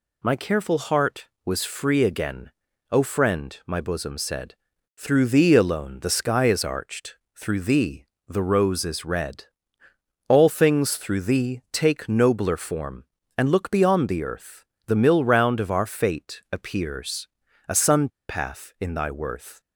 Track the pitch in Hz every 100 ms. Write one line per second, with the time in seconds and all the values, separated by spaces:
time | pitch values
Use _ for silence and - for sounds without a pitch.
0 | _ _ 110 135 - 208 196 156 - 151
1 | 143 - - _ - 92 - - 139 143
2 | 117 82 73 65 65 _ _ _ _ 131
3 | 135 - 127 85 71 - - 87 80 85
4 | - 71 - 69 64 _ _ _ _ _
5 | - 139 127 139 175 139 90 80 69 65
6 | 87 - - 117 127 95 69 67 - -
7 | - - _ - - 104 90 147 95 69
8 | _ _ - 92 92 101 98 90 87 78
9 | 78 87 73 - - _ _ _ _ _
10 | _ _ _ 135 160 - 156 147 139 -
11 | - 98 92 131 123 123 _ - 156 147
12 | - 110 123 110 95 82 - 82 71 64
13 | _ _ _ - 131 180 - 196 185 185
14 | - 87 69 58 - - _ _ - 110
15 | 131 170 120 117 120 120 95 95 107 -
16 | 110 78 - - _ - - 101 78 67
17 | - - - _ _ _ - 101 - 151
18 | 139 _ - - 67 - - _ 92 80
19 | 76 71 73 62 - - _